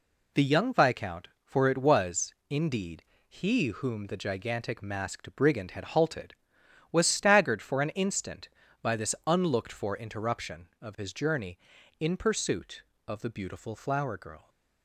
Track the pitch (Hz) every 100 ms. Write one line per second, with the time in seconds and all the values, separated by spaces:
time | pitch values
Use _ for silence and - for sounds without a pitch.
0 | _ _ _ - 139 151 247 233 135 -
1 | 98 85 - _ _ 139 131 131 139 127
2 | 90 85 - _ _ 147 165 120 87 80
3 | _ _ _ - 185 254 135 - 131 110
4 | 101 101 104 95 110 117 120 120 101 98
5 | 95 - - - 139 110 92 98 - 156
6 | 165 - - - _ _ _ - _ 160
7 | 170 - 202 202 160 107 - 135 147 196
8 | 190 - - 80 - _ _ _ 120 113
9 | 107 - - 180 180 120 - - 104 98
10 | 113 107 113 120 - 85 85 _ 113 101
11 | 98 - 147 151 95 90 _ - - _
12 | 160 180 220 208 - 110 - - _ _
13 | - 107 123 107 92 - 117 110 - 139
14 | 139 101 - 78 _ _ _ _